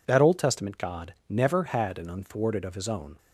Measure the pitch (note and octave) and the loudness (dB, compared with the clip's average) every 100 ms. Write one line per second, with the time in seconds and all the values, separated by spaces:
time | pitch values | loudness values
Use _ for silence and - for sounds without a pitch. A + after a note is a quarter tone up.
0 | - C3 D3+ F3+ C#3 - G2+ - F#2 F2 | 4 6 6 6 0 0 -6 -6 -6 -6
1 | E2+ - _ G#2 C3 F3 E3 B2 G#2 F#2 | -10 -16 _ 0 2 2 0 -2 -2 -4
2 | E2+ F#2 F#2 G#2+ A2 G#2 F#2 F#2+ F#2+ G#2 | -8 -10 -10 -4 -2 -2 -6 -8 -6 -6
3 | D2 D2+ _ | -8 -18 _